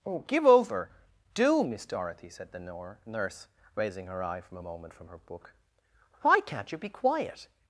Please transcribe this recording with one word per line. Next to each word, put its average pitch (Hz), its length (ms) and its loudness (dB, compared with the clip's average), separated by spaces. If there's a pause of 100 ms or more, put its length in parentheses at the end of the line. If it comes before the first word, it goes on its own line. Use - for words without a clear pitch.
"Oh, 185 220 -6
give 302 180 0
over, 240 460 6 (420)
do, 277 300 4
Miss 117 220 -4
Dorothy!" 90 440 -6
said - 220 -14
the 90 80 -10 (460)
nurse, 110 420 -6 (280)
raising 95 320 -4
her 92 160 -6
eye 90 180 -4
from 90 160 -16
a 87 60 -12
moment 85 320 -12
from 85 160 -20
her 87 100 -18
book. - 360 -18 (680)
"Why 349 180 6
can't - 320 -8
you 165 60 -8
be 202 120 -10
quiet?" - 580 -2 (220)